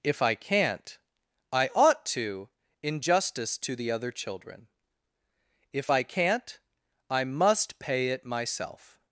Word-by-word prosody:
If 145 0 -1
I 115 - +4
can't, 200 - 0 0.6
I 130 0 +3
ought 305 +5 +6
to, 105 -5 -4 0.3
in 150 0 -4
justice 140 -8 +1
to 130 - -4
the 120 -1 -4
other 125 +2 -4
children. 95 -6 -10 1.1
If 140 +1 -1
I 135 -2 +5
can't, 190 - 0 0.5
I 130 0 +1
must 195 +11 +2
pay 130 -2 -1
it 130 +1 -4
myself. 120 -1 -6
130 Hz, 130 wpm, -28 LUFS, 120-180 Hz, 1.1 s, ought